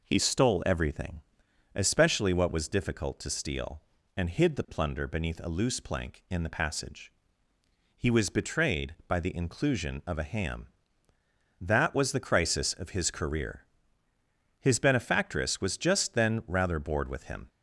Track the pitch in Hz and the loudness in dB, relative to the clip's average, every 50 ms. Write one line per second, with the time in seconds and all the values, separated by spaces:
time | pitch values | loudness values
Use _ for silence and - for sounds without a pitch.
0 | _ _ - - - - - - 139 123 101 85 - 92 92 80 80 73 73 - | _ _ 2 2 2 2 4 4 4 4 4 4 2 2 2 2 2 0 0 -4
1 | - - - - _ _ _ _ _ _ _ _ _ _ _ 101 98 - - - | -8 -10 -10 -14 _ _ _ _ _ _ _ _ _ _ _ -2 0 2 4 4
2 | 160 165 - - 110 95 90 87 87 85 - 82 78 - - 98 - - 78 - | 4 4 4 0 2 2 4 4 2 2 2 -2 -2 0 -2 -2 -2 -2 -6 -4
3 | 78 69 69 _ - - - - - 82 69 65 60 - 65 - _ _ _ _ | -6 -6 -6 _ -8 -8 -6 -6 -6 -6 -4 -4 -6 -6 -10 -16 _ _ _ _
4 | _ _ _ 98 90 87 85 - 170 180 143 - - - - - 80 73 65 69 | _ _ _ -2 -2 -2 2 4 2 4 2 0 -6 -6 -2 -2 -2 -2 -2 -4
5 | 71 67 - 80 82 82 80 - - 85 82 85 113 127 127 - - - - 64 | -6 -4 -2 -2 -2 -2 -4 -4 -6 -4 -2 0 0 0 -2 -4 -6 -6 -6 -6
6 | 62 - - - _ _ 92 87 82 80 - - 80 76 - - - - - - | -6 -10 -14 -18 _ _ -4 -2 -2 -4 -2 -2 -2 -2 -2 -6 -10 -10 -14 -16
7 | - - _ _ _ _ _ _ _ _ _ _ _ _ _ _ _ _ _ _ | -20 -20 _ _ _ _ _ _ _ _ _ _ _ _ _ _ _ _ _ _
8 | - 123 117 117 107 - - 107 95 - - 160 165 151 92 73 69 71 - - | 2 4 4 4 4 4 0 -2 -2 0 -2 0 0 2 0 -2 -4 -6 -10 -16
9 | - _ 92 90 82 92 - 85 85 82 - - - 147 135 87 82 69 67 71 | -4 _ -2 0 0 -2 -2 -2 -4 -6 -4 -2 0 0 0 0 -2 -4 -4 -6
10 | _ - 85 76 76 - - 110 95 67 60 58 64 - _ _ _ _ _ _ | _ -4 -4 -4 -4 -4 -4 -4 -4 -4 -6 -8 -12 -18 _ _ _ _ _ _
11 | _ _ _ _ _ _ _ _ _ _ _ _ 92 85 107 120 151 - - 139 | _ _ _ _ _ _ _ _ _ _ _ _ 0 4 4 4 4 4 2 0
12 | 139 131 - 127 - - - 92 82 - - 71 67 - - - - - - 95 | 0 2 0 -4 0 2 2 4 4 2 0 0 0 -2 -4 -4 -10 -4 -4 -2
13 | 82 - - - 82 71 76 80 65 53 - - _ _ _ _ _ _ _ _ | -2 -2 -2 -2 -4 -2 -2 -2 -4 -6 -8 -12 _ _ _ _ _ _ _ _
14 | _ _ _ _ _ _ _ _ _ _ _ _ _ 139 120 - - 139 131 117 | _ _ _ _ _ _ _ _ _ _ _ _ _ 2 2 4 4 4 4 4
15 | - - 180 208 190 - - - 64 - - - - 95 - - - 165 196 - | 0 0 0 0 0 -2 -2 -2 -2 -2 -2 -2 -2 -4 -2 0 2 2 2 2
16 | - - - 120 113 110 110 113 - - 87 92 92 87 85 76 73 82 78 73 | 0 0 2 2 2 4 2 0 -2 0 0 2 2 2 0 -2 -2 0 -2 -2
17 | 67 64 67 64 - - 53 50 50 - _ _ | 0 -2 -6 -10 -8 -10 -12 -12 -12 -16 _ _